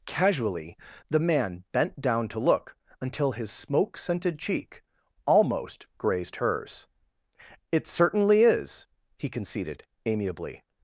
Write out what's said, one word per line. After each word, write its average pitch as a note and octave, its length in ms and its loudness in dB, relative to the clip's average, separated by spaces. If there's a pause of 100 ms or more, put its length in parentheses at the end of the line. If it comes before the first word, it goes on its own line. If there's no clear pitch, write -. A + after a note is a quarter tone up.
Casually A2+ 680 0 (360)
the D3+ 80 2
man B2 440 0 (100)
bent C#3+ 280 0
down A#2 280 0
to A2+ 100 -4
look - 360 0 (260)
until C3 300 -2
his A2 200 -8
smoke - 460 -2
scented F3 420 -4
cheek - 420 -6 (440)
almost D3 640 2 (100)
grazed F2+ 380 -2
hers. - 520 -4 (800)
"It - 160 0
certainly G#3 560 4
is!" - 440 2 (320)
he C#3+ 100 -6
conceded F#2 580 -6 (200)
amiably. F2+ 580 -4 (200)